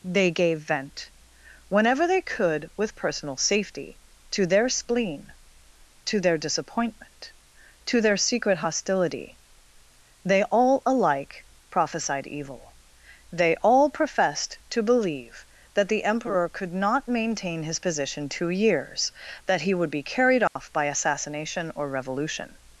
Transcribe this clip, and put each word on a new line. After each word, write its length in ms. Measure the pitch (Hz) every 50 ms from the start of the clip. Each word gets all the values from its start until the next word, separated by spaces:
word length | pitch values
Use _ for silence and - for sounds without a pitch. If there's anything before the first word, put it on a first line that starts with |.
| -
They 280 | 185 175 202 190 180
gave 300 | 160 - 180 170 165 156
vent, 500 | 151 - 156 143 135 139 - - - - - - - - - - - - - - - -
whenever 380 | 185 208 220 233 262 269 339
they 140 | 349 370 381
could 500 | - - - - 202 170 156 151 156 170 -
with 200 | - 208 214 -
personal 420 | - - 151 151 - - 147 131
safety, 640 | - - - 202 214 190 - - 147 - 78 - - - - - - - -
to 160 | - - 190
their 200 | 165 185 202 233
spleen, 640 | 254 - - - - 240 247 233 185 147 139 - - - - - - - - - - - - - _ _ - _
to 140 | - 220 208
their 200 | 170 180 165 156
disappointment, 960 | 151 151 - 165 143 - - 233 233 233 - - - - _ - - - - - _ _ _ - - - - _ _
to 160 | - - 240
their 160 | 214 214 202
secret 400 | 190 - - 247 233 - 208 190
hostility; 800 | 160 160 165 160 - - - 190 190 180 156 143 113 71 - - - - _ - - _ - _ - - - _ - - _ - _ _
they 160 | 180 196 190 202
all 360 | - 190 226 254 254 269 262 -
alike 580 | 247 262 254 202 160 143 139 139 - - - - - - - _ _
prophesied 560 | - 185 160 147 - 165 - - 143 139 135
evil; 480 | - - 147 143 135 131 120 - - - - - - _ _ - - - - - -
they 240 | - 170 175 165 -
all 340 | - - 208 247 262 285 294
professed 680 | - - 311 277 - - 190 156 143 - - - - - - -
to 100 | - 233
believe 640 | 214 220 247 247 214 175 147 131 120 117 - - - - - - - _ _
that 140 | 202 202 185
the 140 | 214 202 -
emperor 460 | 202 220 233 226 233 202 180 175 165
could 240 | - - 196 180 170
not 340 | 190 202 202 233 277 -
maintain 540 | - 247 233 220 226 220 202 - 175 165 160
his 160 | 156 160 160
position 500 | - - 185 160 147 139 - - 147 147
two 220 | 139 - - 180 170
years, 640 | 180 190 220 220 180 139 135 - - - - - - - - - - - -
that 160 | - 190 170
he 140 | 151 190 190
would 160 | 175 170 151
be 100 | 151 147
carried 400 | 139 - - - 254 254 254 247
off 320 | 208 165 _ 131 - - -
by 120 | 160 147
assassination 840 | 147 139 - - 160 143 143 - 151 147 151 156 - - 185 165 160 -
or 120 | - 147
revolution. 680 | 139 135 131 127 131 131 135 151 156 - - 80 - - - - - - -